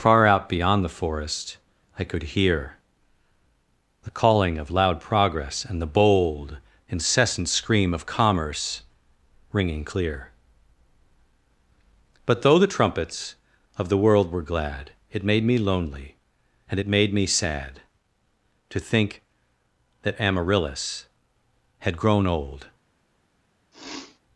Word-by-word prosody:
Far 115 0 +7
out 100 -2 +4
beyond 90 +3 +2
the 85 -1 -7
forest 75 -1 -5 0.4
I - - -2
could 75 -2 -7
hear 90 -8 0 1.2
The - - -14
calling 105 -8 +3
of 75 0 -10
loud 90 -2 +2
progress, 85 -8 0
and 90 -5 -8
the 80 -3 -7
bold 85 -8 +3 0.3
Incessant - - +2
scream 100 -6 +2
of 85 -1 -8
commerce 85 -10 0 0.7
ringing 85 -7 -2
clear; 80 -7 -5 1.9
But 120 -1 +1
though 140 +4 +7
the 200 +2 +4
trumpets 110 -5 -2 0.4
of - - -4
the 100 -1 +2
world 100 -4 +5
were 90 0 -4
glad, 75 -3 -6 0.2
It 105 - -6
made 105 +2 +2
me 120 +2 +3
lonely 80 -9 -4 0.5
and 95 - -4
it 100 +1 -3
made 100 0 +3
me 100 -2 +1
sad 70 -5 -1 0.9
To - - -5
think 110 -3 -1 0.8
that - - -3
Amaryllis 95 -5 -1 0.7
had 85 - -3
grown 105 -2 +3
old. 70 -6 -5
90 Hz, 115 wpm, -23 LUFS, 80-105 Hz, 1.9 s, Far